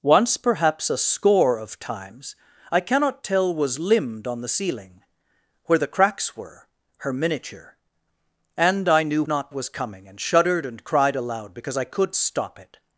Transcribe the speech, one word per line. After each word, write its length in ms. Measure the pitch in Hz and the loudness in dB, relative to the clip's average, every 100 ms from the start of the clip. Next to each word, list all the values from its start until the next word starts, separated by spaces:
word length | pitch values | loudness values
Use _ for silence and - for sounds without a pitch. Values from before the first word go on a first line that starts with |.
Once 320 | 139 165 233 | 6 6 4
perhaps 540 | - 247 170 160 - - | 0 0 2 2 0 -4
a 80 | 131 | -2
score 640 | - - 202 196 139 113 | -2 2 4 6 4 2
of 200 | 110 - | -6 -12
times, 560 | - 104 95 117 - - _ _ - | -10 -10 -10 -16 -18 -20 _ _ -2
I 80 | 175 | -2
cannot 440 | 185 262 285 - | 0 0 0 -4
tell 300 | - 190 185 | -2 0 2
was 240 | 160 143 127 | 0 -2 -2
limned 500 | 180 226 131 110 123 | 2 2 0 -6 -8
on 140 | 120 | -6
the 60 | 120 | -6
ceiling, 560 | - 196 120 95 90 _ _ _ _ _ _ | -4 -4 -6 -12 -20 _ _ _ _ _ _
where 120 | - 165 | 0 2
the 100 | 143 | 2
cracks 480 | - 196 208 - | 2 2 2 -10
were, 320 | - 90 - _ _ _ _ | -8 -16 -18 _ _ _ _
her 160 | 143 | -6
miniature, 640 | 131 165 147 - 95 - _ _ _ _ _ _ _ _ - | -2 -2 -4 -8 -16 -20 _ _ _ _ _ _ _ _ 0
and 320 | 170 196 180 | 2 2 2
I 140 | 160 | 2
knew 200 | 156 151 151 | 2 -2 0
not 280 | 147 139 | -2 -4
was 160 | 139 123 | -8 -10
coming 400 | - 120 98 95 | -8 -8 -10 -18
and 120 | 101 | -12
shuddered 460 | - 170 175 175 143 | 2 4 4 0 -4
and 160 | 113 | -10
cried 320 | - 151 139 | -2 2 2
aloud 400 | 135 120 113 104 | 0 -4 -6 -8
because 220 | 95 139 131 | -10 -6 -6
I 80 | |
could 300 | 127 - 190 - | -4 -2 -2 0
stop 420 | - - 101 - | -2 -2 -6 -10
it. 200 | 92 _ _ | -20 _ _